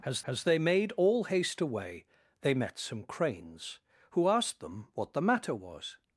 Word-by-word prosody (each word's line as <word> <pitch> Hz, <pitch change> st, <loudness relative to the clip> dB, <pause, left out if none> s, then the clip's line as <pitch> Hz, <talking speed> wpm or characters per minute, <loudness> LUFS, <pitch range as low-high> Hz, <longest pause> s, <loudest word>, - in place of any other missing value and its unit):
As 120 Hz, -, -3 dB
as 125 Hz, -, -4 dB
they 165 Hz, -2 st, +5 dB
made 185 Hz, +7 st, +3 dB
all 210 Hz, +3 st, +4 dB
haste 180 Hz, 0 st, 0 dB
away 100 Hz, -, -4 dB, 0.4 s
they 140 Hz, -1 st, +3 dB
met 125 Hz, -3 st, -3 dB
some 110 Hz, -5 st, -6 dB
cranes, 80 Hz, -3 st, -5 dB, 0.3 s
who 175 Hz, +2 st, +3 dB
asked 230 Hz, +3 st, +2 dB
them 105 Hz, +4 st, -13 dB
what -, -, -7 dB
the -, -, 0 dB
matter 240 Hz, +4 st, +2 dB
was. 395 Hz, 0 st, -11 dB
170 Hz, 175 wpm, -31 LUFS, -, 0.4 s, they